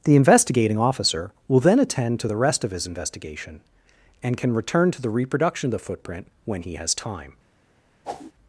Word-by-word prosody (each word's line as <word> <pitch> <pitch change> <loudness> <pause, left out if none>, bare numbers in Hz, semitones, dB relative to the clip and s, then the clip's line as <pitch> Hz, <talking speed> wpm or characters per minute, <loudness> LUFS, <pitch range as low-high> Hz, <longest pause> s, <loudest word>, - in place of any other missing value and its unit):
The 150 - +6
Investigating 130 - +5
Officer 105 -7 0 0.2
will 130 -1 +5
then 185 - +5
attend 120 - -1
to - - -3
the 105 -2 -3
rest 130 - +1
of - - -4
his 90 0 -6
investigation 80 -3 -10 0.6
and 125 0 -3
can 125 -3 -1
return 170 +10 +1
to 135 - -13
the 120 - -3
reproduction 140 +6 -2
of - - -2
the - - -6
footprint - - -11 0.2
when 105 -6 -6
he 85 -2 -12
has 80 0 0
time. - - -11
120 Hz, 175 wpm, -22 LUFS, 95-135 Hz, 0.6 s, The